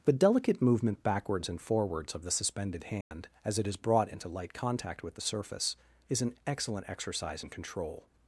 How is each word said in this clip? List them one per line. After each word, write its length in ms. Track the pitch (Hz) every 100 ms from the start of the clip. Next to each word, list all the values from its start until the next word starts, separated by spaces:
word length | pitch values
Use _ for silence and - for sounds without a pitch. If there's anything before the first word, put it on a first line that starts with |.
The 100 | -
delicate 500 | 135 190 247 - -
movement 400 | 123 117 113 101
backwards 440 | 110 101 - 98 -
and 140 | 87
forwards 540 | - 110 101 80 80
of 80 | 82
the 80 | 90
suspended 540 | - - - 101 87
hand, 420 | - 104 - 82 - _
as 140 | 110 107
it 80 | 101
is 100 | 95
brought 320 | 113 113 101
into 200 | 76 87
light 220 | 87 90
contact 520 | - 123 123 95 80
with 100 | 85
the 80 | -
surface, 540 | - 107 98 101 - - _ _ _
is 140 | 127
an 100 | 120 - -
excellent 420 | 143 - 104 95
exercise 560 | 87 - - 82 78
in 60 | 78
control. 600 | - 90 98 80 71 _ _